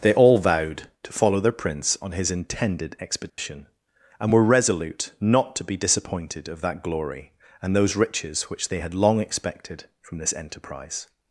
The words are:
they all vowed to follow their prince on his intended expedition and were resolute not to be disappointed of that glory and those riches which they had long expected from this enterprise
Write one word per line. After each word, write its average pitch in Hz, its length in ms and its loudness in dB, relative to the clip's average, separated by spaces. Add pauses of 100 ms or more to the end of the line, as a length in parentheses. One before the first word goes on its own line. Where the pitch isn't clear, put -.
they 104 120 6
all 123 240 8
vowed 80 460 0 (200)
to - 100 -18
follow 98 260 2
their 107 120 2
prince 76 500 -4
on 95 100 -10
his 90 200 -4
intended 90 680 -4
expedition - 680 -12 (520)
and 107 140 2
were 113 120 8
resolute 104 760 2
not 120 360 2
to - 80 -8
be 98 120 -4
disappointed 85 720 -4
of 82 140 -10
that 85 200 -4
glory 76 500 -6 (300)
and 95 140 0
those 101 200 4
riches 82 480 -2
which - 240 -8
they 90 120 -4
had 82 160 -8
long 107 260 4
expected - 640 -8 (160)
from - 180 -12
this 78 140 -4
enterprise 78 760 -12 (240)